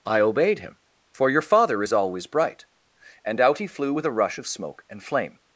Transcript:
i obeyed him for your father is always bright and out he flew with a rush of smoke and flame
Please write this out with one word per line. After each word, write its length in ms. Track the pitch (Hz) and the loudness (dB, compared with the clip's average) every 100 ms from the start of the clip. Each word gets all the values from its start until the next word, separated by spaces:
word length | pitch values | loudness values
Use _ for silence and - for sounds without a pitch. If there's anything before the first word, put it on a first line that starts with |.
i 140 | 104 107 | 0 2
obeyed 400 | 107 110 185 208 | 2 2 0 -2
him 200 | - _ _ _ _ | -8 _ _ _ _
for 160 | - 135 | -2 2
your 120 | 147 | 2
father 420 | - 214 226 107 | 4 4 4 0
is 120 | 104 | 0
always 340 | 110 95 90 - | 0 0 -4 -6
bright 380 | 151 160 - - _ _ _ - _ | -2 -2 -6 -20 _ _ _ -20 _
and 160 | 107 113 | -6 4
out 180 | 127 147 | 4 4
he 80 | 202 | -6
flew 260 | - 139 | -6 -4
with 140 | 151 | -2
a 60 | 151 | -2
rush 280 | 110 98 - | 0 0 -2
of 80 | - | -12
smoke 360 | - 80 - _ | -10 -10 -12 _
and 140 | 104 | -20
flame 360 | - 139 90 _ _ | -4 -4 -4 _ _